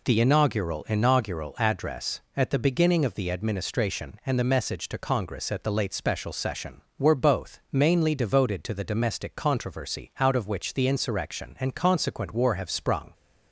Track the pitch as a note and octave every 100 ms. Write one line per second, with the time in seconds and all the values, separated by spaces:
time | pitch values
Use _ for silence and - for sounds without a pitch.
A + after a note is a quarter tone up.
0 | - A2 A#2+ D3+ D3 A2 E2+ D#2 - G#2+
1 | A#2+ C3 G#2 E2 D2+ - A2 G#2 D2+ B1
2 | - - _ - C3 C3 C3+ B2+ F3 F3
3 | C3+ - F2+ F2+ A2 G2 - - G#2 -
4 | C#2 - - B2+ B2 C3 - F2+ - -
5 | - B2 F#2 C2 - G2 A2+ G#2 G2 -
6 | C3 F#2 - - F2 C#2+ - C2 _ -
7 | C#3 C#3+ D3 G#2+ - - _ C3+ D3 F3
8 | D#3 C#3 A2 C3+ B2+ F#2 - G2 G2 A2
9 | A#2 - G2 - D3+ C3 F#2+ E2 C#2+ -
10 | - - C3+ B2+ G2+ G#2 - - B2+ C3+
11 | - G2+ D#2+ - B1 - C3 - F3+ F#3
12 | - - F#2+ A2+ B2 G2+ F2+ - - E2
13 | - - _ _ _